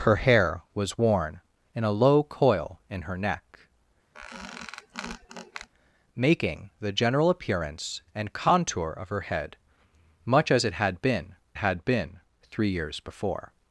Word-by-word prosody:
Her - - +6
hair - - +4
was 100 -2 -4
worn 100 -9 +1 0.3
in 115 - -4
a 105 - +2
low 135 +8 +6
coil 120 - +1
in 95 -3 -8
her 95 -2 -8
neck, 100 -2 -5 2.6
making 105 - +1
the 105 -2 -4
general 135 - +3
appearance 85 - -4
and 105 -1 -7
contour 170 - +2
of - - -12
her - - -4
head - - -6 0.7
much 150 +6 +4
as 125 -3 +5
it - - -3
had 95 -4 -1
been 125 -8 -1 0.2
had 95 -3 -1
been 120 -7 -1 0.3
three 105 -3 -1
years 80 -5 -5
before. - - -7
105 Hz, 130 wpm, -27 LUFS, 90-125 Hz, 2.6 s, Her